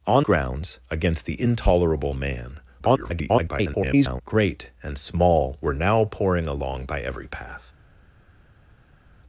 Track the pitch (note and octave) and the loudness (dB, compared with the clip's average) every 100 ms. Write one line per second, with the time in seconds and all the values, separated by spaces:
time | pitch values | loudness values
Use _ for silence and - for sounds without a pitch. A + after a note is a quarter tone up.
0 | - B2 C#3+ E2+ C2 C2 D#2+ - - D#2+ | 4 2 4 2 2 -4 -8 -12 -8 -2
1 | F2 E2 - - A#2+ A#2 - F2+ F2 D#2 | 0 0 -4 -2 0 2 4 4 4 0
2 | C#2+ C2+ C2+ B1+ A#1+ C#2 - - G#2+ C3 | -2 -4 -4 -6 -10 -16 -20 -2 2 2
3 | - E2 - A#2 - C#2+ E2 D2+ C2+ G2 | 2 -6 2 2 2 -4 -4 -2 2 2
4 | C3+ B1+ - A2 G2+ C#2 - _ D#2 C#2+ | 2 -2 -2 2 2 -2 -12 _ -8 -6
5 | - E2+ F2+ E2 C2+ - D#2+ C#2+ F#2 A2+ | -4 2 4 4 0 -2 -4 0 2 2
6 | G#2+ - G2 F2 D#2+ C#2+ C2+ C2 C2 D2 | 0 0 0 0 -2 -4 -4 -6 -6 -6
7 | B1+ C2 - - - - - _ - - | -6 -8 -12 -14 -12 -16 -20 _ -20 -20
8 | - _ - - _ _ _ - _ _ | -20 _ -20 -20 _ _ _ -20 _ _
9 | _ - | _ -20